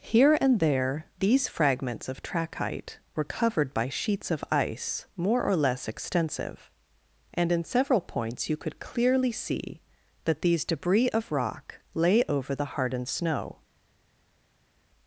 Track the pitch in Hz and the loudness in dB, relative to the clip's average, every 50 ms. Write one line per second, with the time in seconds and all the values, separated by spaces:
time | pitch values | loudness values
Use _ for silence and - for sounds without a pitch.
0 | - - - 226 262 294 311 - - 269 254 185 165 151 143 131 131 131 139 156 | -6 2 4 6 6 6 6 4 4 4 4 4 4 2 2 2 0 0 -2 -4
1 | - _ _ _ 190 202 247 269 - - - - 160 143 131 123 135 127 117 - | -8 _ _ _ 2 2 2 2 0 -2 -2 2 2 2 2 0 -2 -6 -6 -6
2 | - - 131 - - - - 165 160 - - - 104 107 - - - - - - | -6 -8 -8 -8 -10 -4 -4 -4 -4 -4 -4 -6 -4 -4 -4 -8 -10 -12 -18 -20
3 | _ _ _ 156 147 - - - 233 226 - - 143 131 - 113 117 135 - - | _ _ _ -4 -4 -4 -2 0 0 2 2 0 -2 0 0 -2 -2 -2 -4 -4
4 | - - 202 202 - - 165 151 - - 156 147 113 73 - 214 - - - - | -2 -2 -2 -2 -2 -4 -4 -4 -2 -2 0 0 0 0 -4 -6 -6 -8 -8 -8
5 | - _ _ - 170 196 233 247 - - 196 165 147 131 123 131 - - - - | -10 _ _ -4 0 0 0 0 2 0 2 2 2 2 0 -2 -6 -8 -8 -8
6 | - - - 175 165 156 - - - 50 - - - _ _ _ _ _ _ _ | -10 -2 0 0 0 0 -2 -6 -6 -6 -8 -12 -20 _ _ _ _ _ _ _
7 | _ _ _ _ _ _ - - 175 165 175 170 165 - - 247 277 - 277 190 | _ _ _ _ _ _ -2 -2 0 2 2 0 0 0 0 0 2 4 2 0
8 | - - - 123 113 113 135 - - - 151 - - 143 - _ - - - 247 | 0 -2 -4 -4 -4 -4 -4 -6 -4 -4 -4 -4 -4 -8 -8 _ -16 -6 -2 2
9 | 240 254 262 262 262 247 226 - - - 131 - - - - - _ _ _ _ | 2 4 4 2 2 0 -2 -4 -4 -4 -4 -4 -4 -8 -10 -12 _ _ _ _
10 | _ _ _ _ _ 160 156 - - 175 170 156 - - 170 139 - 175 185 226 | _ _ _ _ _ -2 0 2 2 2 2 2 0 -4 -4 -2 0 2 2 4
11 | 254 247 - 226 220 - 156 139 123 110 - 143 _ - - - _ _ _ 160 | 2 2 0 -2 -2 0 -2 0 0 -2 -4 -8 _ -18 -20 -20 _ _ _ 2
12 | 165 175 202 240 - - 147 139 131 - 139 - 143 139 - - 131 123 131 123 | 4 4 4 4 4 2 0 -2 0 -2 -2 -4 -4 -4 -2 -2 -2 -2 -2 -4
13 | 127 - - - 175 165 151 113 - - - _ _ _ _ _ _ _ _ _ | -4 -4 -4 -2 -2 -2 -2 -2 -4 -6 -10 _ _ _ _ _ _ _ _ _
14 | _ _ _ _ _ _ _ _ _ _ _ _ _ _ _ _ _ _ _ _ | _ _ _ _ _ _ _ _ _ _ _ _ _ _ _ _ _ _ _ _
15 | _ | _